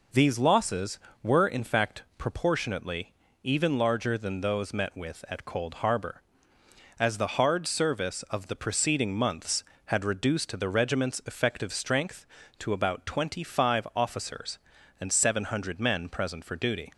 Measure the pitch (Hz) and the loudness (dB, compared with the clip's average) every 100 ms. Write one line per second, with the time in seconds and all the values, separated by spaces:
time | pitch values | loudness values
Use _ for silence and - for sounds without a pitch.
0 | _ 127 143 117 139 214 - 92 101 - | _ 4 4 4 4 4 2 -4 -4 -8
1 | - _ 104 147 196 123 117 113 104 - | -16 _ 2 4 4 -2 0 2 2 -4
2 | - - 120 - 175 160 - 92 87 85 | -18 -6 -6 0 0 0 -2 -4 -4 -6
3 | - _ _ _ - 143 165 135 117 117 | -6 _ _ _ -2 2 2 4 2 2
4 | 120 113 104 95 101 104 98 107 98 - | 0 0 -2 -2 0 0 -2 -2 -4 -4
5 | 82 - - - - 92 85 - 110 117 | -10 -10 -10 -10 -6 -6 -6 0 2 2
6 | 87 - _ _ _ _ _ - - - | -2 -12 _ _ _ _ _ -20 -20 0
7 | 113 107 104 - 135 175 165 - 160 117 | 0 2 0 4 2 2 -2 0 0 0
8 | 92 - - 104 95 - 113 - 156 151 | -4 -4 -6 -6 -6 -6 -2 0 2 2
9 | 107 98 120 82 - - - - - 110 | 0 2 0 -2 -4 -6 -6 -20 -2 0
10 | 98 95 131 160 - 95 95 104 123 135 | 0 0 0 0 -4 -4 0 2 2 0
11 | 127 - - - 123 - 101 - - 131 | 0 -4 -10 0 0 0 -6 -6 -2 -2
12 | 170 - - - - _ - 98 95 90 | -2 -12 -20 -20 -20 _ -4 0 0 0
13 | - - 156 - 165 - 123 117 - - | -4 -2 -2 -4 -2 2 4 2 0 -2
14 | 120 - - - - - _ - - _ | -2 -2 -8 -10 -12 -14 _ -20 -20 _
15 | 95 - 117 110 101 107 95 87 120 92 | 0 4 4 2 0 -2 -4 0 0 0
16 | 85 - 92 85 - 85 120 95 78 | -2 -4 -4 -4 -10 -2 -2 -2 -8